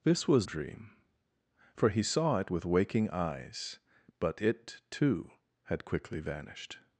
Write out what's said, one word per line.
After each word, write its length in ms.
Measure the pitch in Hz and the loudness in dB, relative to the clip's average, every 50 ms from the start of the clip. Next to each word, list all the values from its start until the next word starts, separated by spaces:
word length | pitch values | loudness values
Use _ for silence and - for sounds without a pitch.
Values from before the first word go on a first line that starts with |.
| _ | _
This 240 | 160 170 - - | 2 2 2 4
was 200 | - 151 123 | 4 4 4
dream, 480 | 92 - - 78 71 - - - - - - _ _ _ _ _ _ _ _ _ _ _ _ _ _ _ _ | 4 2 -6 -8 -8 -8 -10 -14 -18 -20 -20 _ _ _ _ _ _ _ _ _ _ _ _ _ _ _ _
for 140 | - - 110 | 2 2 4
he 120 | 95 110 | 4 2
saw 380 | 101 - - 156 160 160 131 92 | 0 2 0 2 2 2 2 2
it 100 | 98 - | 0 0
with 160 | 90 85 87 | -2 -2 0
waking 460 | 87 87 90 101 - - 113 107 101 | 4 4 4 4 4 2 0 0 0
eyes, 680 | - 90 87 80 71 65 65 67 - - - - - - _ _ _ _ _ - _ _ | 0 -2 -2 -2 -4 -8 -12 -12 -12 -12 -12 -12 -14 -16 _ _ _ _ _ -20 _ _
but 200 | 87 82 80 - | -2 -2 -2 0
it, 400 | 104 107 117 - _ - - - _ _ | 0 0 0 0 _ -20 -20 -20 _ _
too, 400 | - - 147 143 107 80 - - - _ _ _ _ _ _ | -2 0 2 2 2 0 -4 -10 -18 _ _ _ _ _ _
had 200 | - 85 78 - | -6 -6 -6 -4
quickly 360 | - - - - - - 80 | -4 -4 -4 -4 -6 -10 -8
vanished. 580 | 76 78 71 76 - - - - - - - - _ _ _ | -6 -6 -8 -8 -10 -14 -14 -16 -16 -16 -16 -20 _ _ _